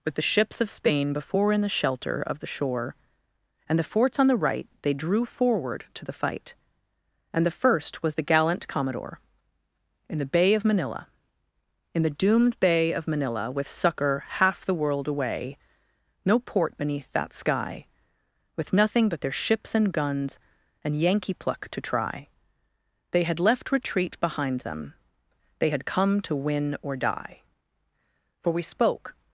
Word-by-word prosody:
With 155 -2 -3
the - - -1
ships 215 +7 +3
of 230 -3 +1
Spain 145 -5 +1
before 195 +8 +1
In 210 - +3
the 205 - 0
shelter 130 -9 -1
of - - -4
the - - -9
shore, 125 -4 -3 0.7
And 160 - +2
the 165 - +2
forts 235 - +1
on 270 - +7
the 260 -2 +5
right, - - -1
They 145 - +1
drew 175 - 0
forward 235 - -1
to - - -10
the - - -7
fight, - - -5 0.8
And 165 +1 +2
the 175 - +2
first 250 +6 +1
was 160 -3 -1
the 155 - -1
gallant 160 +3 +3
Commodore 135 -4 -4 0.9
In 160 - -4
the 145 - -1
bay 175 +8 +5
of 215 0 +1
Manila, 210 -5 0 0.9
In 165 - +1
the 160 - +3
doomed 225 +10 +3
bay 165 -3 +4
of 165 - -4
Manila 125 -7 -2
With 140 +1 -4
succor 145 -5 +1
half 190 0 +2
the 190 - +1
world 145 -4 -1
away, 140 -2 -3 0.7
No 210 +6 +5
port 195 -9 -1
beneath 145 -2 -4
that - - -2
sky, - - -2 0.7
With 160 -2 -5
nothing 215 +3 +5
but 170 -5 -5
their 135 - -3
ships 225 +8 0
and 215 -3 +3
guns 140 -3 -2 0.4
And 150 0 -2
Yankee 185 +2 +2
pluck - - -5
to - - -6
try, - - -3 0.8
They 175 0 +4
had 170 0 -2
left 220 +7 +3
retreat 195 -9 0
behind 145 -6 -1
them, 75 -2 -8 0.6
They - - +3
had 145 -3 -2
come 200 +2 +2
to 160 - -3
win 145 0 -1
or 140 -2 -4
die! 130 - -3 1.0
For 170 - +2
we 170 +1 -1
spoke - - -1
165 Hz, 165 wpm, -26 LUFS, 145-200 Hz, 1.0 s, on